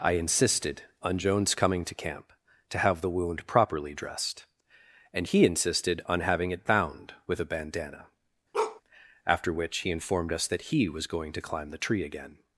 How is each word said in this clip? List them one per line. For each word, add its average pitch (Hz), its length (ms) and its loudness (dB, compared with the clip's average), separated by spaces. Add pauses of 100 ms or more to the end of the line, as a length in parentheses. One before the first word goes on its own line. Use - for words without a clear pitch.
I 85 100 4
insisted 82 680 2 (220)
on 90 160 0
Jones 98 340 2
coming 92 320 2
to - 80 -8
camp - 400 -10 (380)
to - 80 -4
have 90 220 4
the 92 80 0
wound 85 360 -2
properly 76 480 2
dressed, - 540 -8 (680)
and 87 140 0
he 196 180 8
insisted 87 640 2
on 87 160 0
having 90 300 0
it 87 120 -8
bound 95 480 2 (140)
with 90 120 -2
a 85 80 -2
bandana; 78 600 -8 (1200)
after 85 280 0
which 82 260 -4
he 95 140 -4
informed 82 400 -2
us 80 160 -4
that - 240 -6
he 135 160 2
was 78 180 -6
going 78 280 -6
to 87 60 -6
climb 76 300 -8
the 78 80 -12
tree 104 240 -2
again. 73 360 -12 (200)